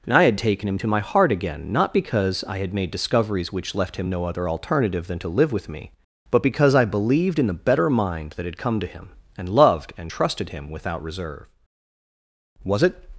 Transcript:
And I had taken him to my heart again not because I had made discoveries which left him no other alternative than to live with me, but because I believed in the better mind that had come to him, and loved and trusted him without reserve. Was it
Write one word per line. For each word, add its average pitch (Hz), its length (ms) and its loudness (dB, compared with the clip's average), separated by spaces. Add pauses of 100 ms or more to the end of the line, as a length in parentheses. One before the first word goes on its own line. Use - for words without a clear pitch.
And 117 100 -2
I 170 80 8
had 117 140 6
taken 104 300 0
him 95 120 -2
to 113 100 -2
my 107 140 2
heart 180 300 2
again 82 400 -4
not 151 220 0
because 101 520 0
I 95 140 -6
had 95 140 -4
made 95 180 -4
discoveries 101 600 -2
which 90 240 -6
left 95 220 -2
him 90 120 -4
no 87 180 -2
other 87 220 -4
alternative 90 600 -2
than 87 120 -6
to - 80 -8
live 135 240 2
with 104 160 -4
me, - 240 -12 (380)
but 120 140 4
because 143 320 4
I 127 80 6
believed 135 560 0
in 123 80 2
the 90 60 -2
better 139 360 2
mind 87 460 -2
that 87 100 -6
had 85 120 -8
come 113 220 -2
to 90 60 -4
him, - 240 -14 (260)
and 92 140 -8
loved 117 480 4
and 82 140 -10
trusted - 400 -4
him 73 200 -12
without 78 340 -6
reserve. 80 440 -8 (1160)
Was 101 180 2
it - 260 0 (100)